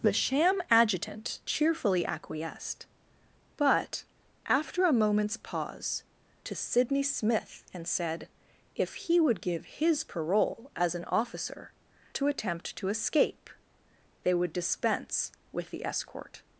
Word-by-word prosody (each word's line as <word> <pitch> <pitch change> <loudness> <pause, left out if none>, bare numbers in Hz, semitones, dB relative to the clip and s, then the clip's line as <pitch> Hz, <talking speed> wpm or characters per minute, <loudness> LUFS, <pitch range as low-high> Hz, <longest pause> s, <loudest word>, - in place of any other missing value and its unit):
The - - +4
sham 355 +8 +4
adjutant 215 -1 +3
cheerfully 275 - +2
acquiesced, 155 +1 -5 0.7
but, 290 -2 +2 0.4
after 310 +7 +2
a 355 - +6
moment's 210 -2 +3
pause, - - -4 0.4
to - - -5
Sidney 255 +3 +2
Smith 235 -5 -1
and 170 -2 -8
said, 170 -1 -2 0.4
if - - -1
he 350 -4 +2
would 265 - +3
give 175 -2 -2
his 320 0 +1
parole 205 - 0
as 175 -1 +1
an 175 0 -5
officer 235 +2 -3 0.4
to 280 - +1
attempt 190 -12 -3
to 190 - -3
escape, 220 +9 +1 0.7
they 180 - +3
would 175 -2 +1
dispense 175 0 0 0.2
with - - -5
the - - -7
escort. - - -5
220 Hz, 125 wpm, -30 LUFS, 180-285 Hz, 0.7 s, a